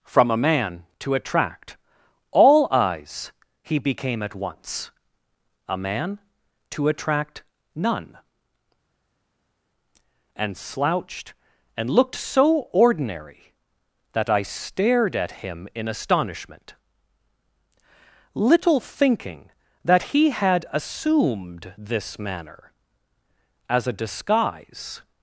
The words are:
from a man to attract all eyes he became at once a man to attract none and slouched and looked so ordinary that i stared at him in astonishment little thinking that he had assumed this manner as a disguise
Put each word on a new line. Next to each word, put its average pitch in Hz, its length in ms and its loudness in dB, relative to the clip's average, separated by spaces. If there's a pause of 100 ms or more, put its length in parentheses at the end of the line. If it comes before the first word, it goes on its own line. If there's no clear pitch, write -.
from 123 280 4
a 113 60 2
man 113 480 0 (140)
to 135 140 -4
attract 131 640 -2 (540)
all 277 400 6
eyes 90 600 -2 (300)
he 151 180 -2
became 123 420 -4
at 104 140 -8
once - 560 -10 (800)
a 95 80 -2
man 117 420 -4 (520)
to 147 180 -2
attract 151 540 -4 (320)
none 156 420 -4 (2250)
and 101 220 -4
slouched - 760 -4 (440)
and 113 120 -4
looked 254 260 2
so 302 560 2
ordinary 131 840 0 (600)
that 110 160 0
i 104 120 4
stared 214 720 -2
at 90 280 -4
him 90 320 -10
in 113 120 -6
astonishment 107 840 -4 (1600)
little 277 460 4
thinking - 720 -2 (320)
that 180 300 2
he 294 180 4
had 185 400 0
assumed 113 1040 -2
this 107 420 -6
manner 87 540 -8 (960)
as 123 200 0
a 123 40 -2
disguise - 1120 -4 (200)